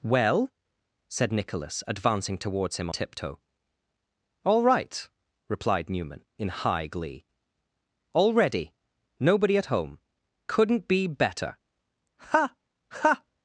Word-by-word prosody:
'Well?' 130 - +3 0.6
said - - -1
Nicholas, 105 -2 -4
advancing 100 -1 0
towards 95 -1 -3
him 90 -2 -5
tiptoe. 80 - -6 1.1
'All 220 +5 +5
right,' 255 0 +2 0.4
replied - - -1
Newman, 85 -6 -7
in - - -3
high 80 -2 -1
glee. 80 -5 -9 0.9
'All 195 +8 +5
ready; 230 - +2 0.5
nobody 205 -1 +5
at 200 - +1
home. 80 - -2 0.5
Couldn't 220 -3 +2
be 190 0 +3
better. 155 -6 -2 0.6
Ha! 305 -3 +1 0.4
ha! 305 -1 +3
130 Hz, 105 wpm, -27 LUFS, -, 1.1 s, All